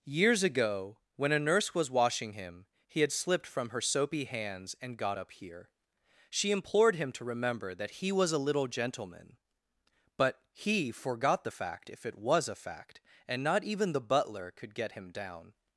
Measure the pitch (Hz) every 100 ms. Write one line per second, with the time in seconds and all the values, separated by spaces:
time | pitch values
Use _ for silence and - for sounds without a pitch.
0 | - 147 214 226 185 127 110 101 98 110
1 | _ - 143 151 147 190 - 175 139 127
2 | 120 - 113 104 90 87 92 _ _ 160
3 | 147 - - 180 - - 120 123 - 139
4 | 143 160 127 123 104 95 92 - 127 113
5 | 104 101 92 - 92 85 - _ _ _
6 | _ _ _ - 202 202 - 202 226 170
7 | 139 - 120 120 123 117 95 90 104 -
8 | 190 190 180 156 139 143 131 123 120 123
9 | 95 85 - _ _ _ _ _ _ _
10 | _ - 131 - _ - 202 214 131 -
11 | 135 117 135 185 - - 90 85 - 98
12 | 120 95 110 165 - 98 - 82 - -
13 | _ - - 127 143 196 190 202 202 139
14 | 110 135 147 104 90 - 117 104 110 -
15 | 92 95 95 85 90 _ _